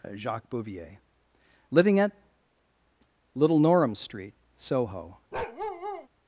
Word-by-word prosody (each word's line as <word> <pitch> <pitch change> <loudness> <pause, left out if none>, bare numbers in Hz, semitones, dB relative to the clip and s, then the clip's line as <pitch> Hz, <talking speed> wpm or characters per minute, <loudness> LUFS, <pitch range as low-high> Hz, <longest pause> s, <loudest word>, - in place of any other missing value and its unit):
Jacques 110 +2 -7
Bouvier." 100 -6 -10 0.7
"Living 195 +4 +6
at?" 205 0 +3 1.2
"Little 155 +3 +4
Norham 155 - +5
Street, 100 -2 -10 0.2
Soho." 125 -2 -4
125 Hz, 75 wpm, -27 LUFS, 105-165 Hz, 1.2 s, Living